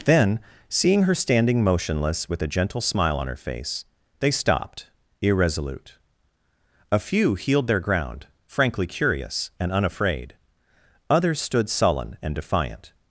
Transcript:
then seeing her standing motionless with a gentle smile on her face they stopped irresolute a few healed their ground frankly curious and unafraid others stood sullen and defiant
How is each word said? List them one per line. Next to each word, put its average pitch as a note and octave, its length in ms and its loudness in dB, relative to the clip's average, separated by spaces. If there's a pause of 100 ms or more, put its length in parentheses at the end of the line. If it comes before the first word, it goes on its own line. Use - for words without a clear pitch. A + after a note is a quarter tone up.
then A2+ 340 4 (300)
seeing G3 340 2
her F3+ 120 4
standing A#2+ 480 2
motionless E2 680 0
with E2+ 120 -2
a E2 60 -2
gentle F#2 340 -2
smile E2 360 0
on C#2 100 -6
her B1+ 80 -8
face - 500 -10 (340)
they C#3+ 120 0
stopped - 560 -2 (340)
irresolute D#2+ 760 0 (960)
a G#2 80 2
few F#3+ 360 0
healed C3+ 320 0
their G#2+ 120 2
ground D2 480 -4 (180)
frankly A2+ 420 0
curious - 720 -4
and F2 120 -2
unafraid F#2 640 -2 (760)
others E3 320 0
stood A2+ 280 -2
sullen C2 520 0
and D2+ 140 -4
defiant C#2+ 580 -6 (160)